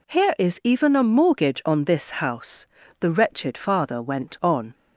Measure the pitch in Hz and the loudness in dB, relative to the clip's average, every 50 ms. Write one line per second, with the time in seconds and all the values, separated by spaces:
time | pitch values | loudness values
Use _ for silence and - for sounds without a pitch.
0 | _ _ - 339 392 403 - - 190 180 170 - _ 240 247 247 302 294 277 277 | _ _ 0 2 2 2 2 0 0 -2 -2 -2 _ 0 2 4 4 2 4 4
1 | 262 220 220 262 330 359 294 - 156 139 127 - - 160 156 151 143 160 170 147 | 2 4 4 4 4 4 4 2 2 0 0 -2 -2 0 0 0 2 0 0 0
2 | - - - - 156 135 120 117 - - - - - _ _ _ - - _ _ | -2 -8 -6 -4 -4 -4 -4 -6 -12 -14 -14 -16 -18 _ _ _ -20 -20 _ _
3 | - 170 160 196 226 - _ - - 143 - - - 196 196 185 151 - 127 120 | -4 -2 2 2 0 0 _ -6 -6 -6 -8 -6 -2 -2 0 0 0 -2 -6 -8
4 | 117 127 139 135 127 - - - - 175 160 127 110 113 120 _ _ _ _ | -6 -6 -6 -6 -6 -10 -8 -2 0 0 0 0 -4 -8 -16 _ _ _ _